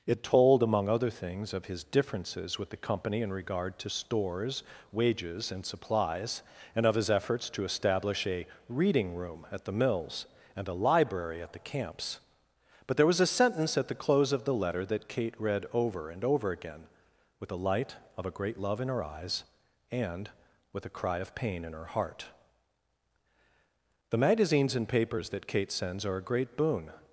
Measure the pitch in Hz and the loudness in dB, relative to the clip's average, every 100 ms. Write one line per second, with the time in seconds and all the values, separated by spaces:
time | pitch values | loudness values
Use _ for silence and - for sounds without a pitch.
0 | - - - 131 127 131 117 104 98 117 | 0 -2 6 8 10 8 6 4 4 2
1 | 120 - 90 95 107 95 - 90 - 135 | 0 -4 -8 -6 -6 -6 -6 -10 2 2
2 | 135 101 87 95 90 - 101 104 - 98 | 2 -6 -6 -8 -6 -6 -8 -8 -4 -2
3 | 110 107 107 95 87 92 92 92 - - | -2 -2 -2 -4 -4 -4 -4 -6 -8 -8
4 | - 113 95 90 117 135 - - - 104 | -2 -2 0 -2 -4 -6 -12 -20 -8 2
5 | 120 107 85 87 - 92 - 101 - 110 | 2 2 -4 -8 -6 -8 -8 -12 -2 0
6 | 87 87 117 - - - - 113 117 110 | 2 -2 -6 -8 -14 -20 -4 4 4 4
7 | 104 101 - 120 - - 95 - 104 95 | 4 2 2 -4 -2 -6 -4 0 2 2
8 | 98 98 101 90 82 - - 123 196 151 | 0 -2 -2 -4 -6 -16 -8 0 2 2
9 | 92 87 90 82 - 98 - 101 131 95 | 0 -4 -8 -10 -10 -8 -4 0 2 2
10 | 76 - - - - - 95 87 117 165 | -2 -10 -12 -20 -14 -8 -6 0 4 4
11 | 131 95 85 82 85 - - 143 92 - | 4 0 -4 -6 -10 -12 -8 -6 -6 -8
12 | - - _ _ _ _ _ - - 131 | -12 -12 _ _ _ _ _ -20 -4 4
13 | 156 175 175 - 247 165 156 - 127 - | 6 6 2 6 4 4 0 0 -2 -2
14 | - 139 135 135 120 123 90 87 98 107 | 4 4 4 2 0 0 0 0 -2 -4
15 | - - 113 - 110 101 - 120 117 90 | -2 -4 -4 -2 0 0 0 0 0 -2
16 | 78 87 120 143 101 87 85 76 - _ | -8 -4 0 2 0 -4 -8 -12 -18 _
17 | _ _ _ _ 98 90 95 98 139 - | _ _ _ _ -8 -2 0 0 -2 -10
18 | - - 92 - 101 113 101 107 131 123 | -16 -10 -8 -4 -6 -4 -4 -2 -2 -4
19 | 78 76 87 - - _ _ _ _ 123 | -6 -8 -6 -8 -8 _ _ _ _ -4
20 | 101 87 101 - _ _ _ 101 95 - | -4 -4 -10 -16 _ _ _ -10 -10 -4
21 | 92 87 95 - 117 87 82 80 80 113 | -2 -2 -6 -6 -4 -4 -8 -10 -6 -4
22 | 85 80 - - _ _ _ _ _ _ | -4 -8 -18 -18 _ _ _ _ _ _
23 | _ _ _ _ _ _ _ _ _ _ | _ _ _ _ _ _ _ _ _ _
24 | _ 113 143 226 175 147 135 123 107 120 | _ 2 4 4 4 4 2 0 0 0
25 | 113 113 101 101 - 107 98 - 92 95 | 2 -2 -4 -8 -2 -2 0 -4 -4 -4
26 | 101 95 92 123 131 - 156 110 78 - | -4 -4 -2 -2 -2 0 0 0 -6 -18
27 | - | -20